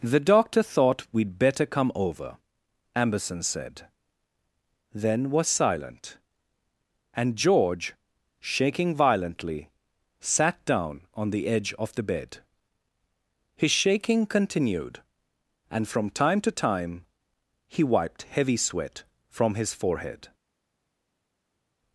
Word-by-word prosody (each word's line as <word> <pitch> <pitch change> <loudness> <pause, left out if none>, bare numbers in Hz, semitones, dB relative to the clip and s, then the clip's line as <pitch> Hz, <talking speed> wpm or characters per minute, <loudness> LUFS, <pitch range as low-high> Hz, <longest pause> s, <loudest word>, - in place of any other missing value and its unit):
"The 125 +5 +3
doctor 220 +7 +5
thought 130 -9 +2
we'd 105 -5 -1
better 135 +6 +3
come 135 -2 0
over," 95 -5 -5 0.6
Amberson 105 -7 -1
said, - - -4 1.0
then 110 +5 -1
was 155 +3 +1
silent, - - 0 1.0
and 120 0 -1
George, 105 - +3 0.5
shaking 165 +6 0
violently, 85 - 0 0.5
sat - - +2
down 75 -2 -1
on 105 -1 -4
the 105 +1 -3
edge 105 -3 -1
of 110 +1 -7
the 120 - -4
bed. - - -6 1.2
His 160 - +2
shaking 215 +6 +3
continued, 175 - -1 0.7
and 110 0 -3
from 105 -1 -2
time 150 - +2
to 225 - 0
time 85 - -3 0.6
he - - 0
wiped - - 0
heavy 135 -4 0
sweat - - -2 0.2
from 115 -2 0
his 110 -3 -2
forehead. - - -5
115 Hz, 105 wpm, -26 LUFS, 100-150 Hz, 1.2 s, doctor